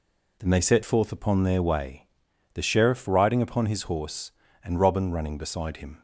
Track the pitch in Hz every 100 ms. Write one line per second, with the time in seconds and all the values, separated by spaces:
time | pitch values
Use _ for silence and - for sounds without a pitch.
0 | _ _ _ _ 92 90 - 117 - 117
1 | 107 - - 98 95 92 85 76 67 67
2 | _ _ _ _ _ - - 110 117 123
3 | - 92 104 123 117 123 110 101 - 80
4 | 76 - - _ _ _ 92 87 95 92
5 | 95 85 78 76 78 87 80 76 78 78